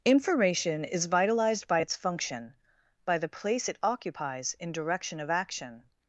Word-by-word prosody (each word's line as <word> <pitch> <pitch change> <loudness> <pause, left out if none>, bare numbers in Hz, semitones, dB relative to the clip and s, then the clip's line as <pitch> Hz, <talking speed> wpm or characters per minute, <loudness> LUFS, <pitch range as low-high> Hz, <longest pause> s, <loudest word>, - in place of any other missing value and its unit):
Information 195 - +4
is 170 +3 0
vitalized 215 +5 +3
by 170 -2 +4
its 165 - +1
function; 135 -10 -4 0.5
by 175 -2 +2
the 165 0 -3
place 225 +9 -2
it - - -3
occupies 150 - -2
in 170 -2 -7
direction 165 0 -3
of 150 - -8
action. 135 -9 -3
175 Hz, 150 wpm, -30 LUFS, 155-195 Hz, 0.5 s, Information